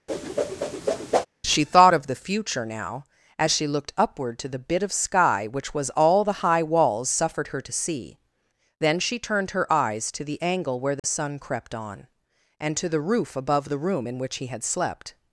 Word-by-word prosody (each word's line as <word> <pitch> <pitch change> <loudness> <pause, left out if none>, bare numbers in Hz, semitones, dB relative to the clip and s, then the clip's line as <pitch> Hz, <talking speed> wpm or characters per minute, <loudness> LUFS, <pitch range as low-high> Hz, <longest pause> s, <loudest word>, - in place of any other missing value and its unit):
She 150 - +5
thought 180 +4 +9
of 155 -4 +2
the 130 -2 -4
future 195 - -3
now 110 +4 -8 0.3
as 155 0 +3
she 155 - +2
looked 145 -1 -4
upward 120 -4 -1
to 140 - -7
the 130 -2 -10
bit 175 +6 0
of 205 -2 -2
sky 175 - +3
which 135 +6 -7
was 140 -4 -2
all 165 +9 +5
the 205 -1 -2
high 165 -1 +4
walls 155 -7 +2
suffered 160 -2 0
her 140 - -6
to - - -15
see; - - -3 0.6
then 160 +2 +2
she 240 +6 0
turned 205 -4 -2
her 185 -2 -2
eyes 110 -7 +1
to 150 - -7
the 150 -1 -7
angle 170 -7 -2
where 140 +1 -1
the 140 0 -2
sun 145 -3 -3
crept 120 - -7
on, 105 - -10 0.5
and 150 0 -3
to 180 - 0
the 160 -3 -1
roof 200 -4 -1
above 145 +2 -1
the 145 -1 -3
room 180 - -2
in 125 +2 -7
which 130 0 -5
he 135 - -7
had 115 -3 -8
slept. - - -3
150 Hz, 195 wpm, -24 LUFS, 130-170 Hz, 0.6 s, thought